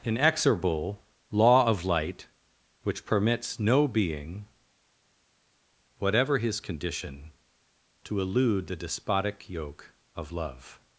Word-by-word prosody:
Inexorable 105 - +2 0.3
law 120 +4 +7
of 100 -6 +1
light, 85 -4 -2 0.5
which - - -4
permits 110 +4 0
no 130 +8 +4
being, 95 - -3 1.5
whatever 125 +8 +3
his 115 -2 -2
condition, 75 -3 -7 0.7
to 100 -2 -3
elude 95 0 +1
the 95 - -5
despotic 100 +4 -3
yoke 75 -5 -10 0.2
of 85 -1 -9
love! 75 -6 -9
100 Hz, 100 wpm, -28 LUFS, 85-115 Hz, 1.5 s, law